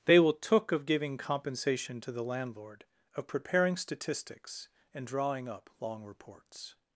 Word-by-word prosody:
They 170 +1 +12
will 160 -3 +7
took 220 +7 +3
of 155 -4 +1
giving 150 -2 0
compensation 135 -4 -2
to 130 - -8
the 120 -1 -5
landlord, 115 -4 -7 0.3
of - - -6
preparing 180 0 +2
statistics, - - -6 0.2
and 130 - -9
drawing 135 0 -2
up - - -11
long 110 -1 -7
reports. 100 -1 -16
135 Hz, 145 wpm, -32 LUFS, 120-155 Hz, 0.3 s, They